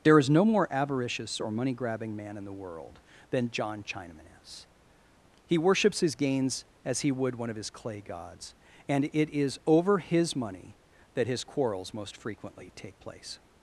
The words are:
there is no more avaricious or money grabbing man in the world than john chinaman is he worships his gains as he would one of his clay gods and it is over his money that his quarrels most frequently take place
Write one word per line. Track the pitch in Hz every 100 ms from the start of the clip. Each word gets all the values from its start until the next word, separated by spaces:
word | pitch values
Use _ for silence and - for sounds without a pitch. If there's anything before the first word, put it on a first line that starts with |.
there | 156 151
is | 131
no | 156
more | 214 214 165
avaricious | 135 139 135 123 - 113 -
or | 110
money | 107 131
grabbing | 123 123 110 113
man | 107 104 104
in |
the | 101
world | 98 92 82 62 - _ - -
than | 131 120
john | 120 110 104
chinaman | 98 98 85 78 78 -
is | - - - _ _ _ _ _ _ _
he | _ 175
worships | 170 190 214 -
his | 170
gains | - 139 135 131 - - _
as | 147 120
he | 147
would | 131 131
one | 120 117
of |
his | 107 101
clay | - 123 104
gods | 98 87 87 95 - - - - -
and | 139
it | 147 156 151
is | 147 139 - -
over | 160 180 202
his | - 170 165
money | 143 113 90 98 - _ _ -
that | - 120
his | 120
quarrels | - - 123 95 92
most | 110 101 -
frequently | 120 101 101 - 92
take | - 98 -
place | - 90 - - _ _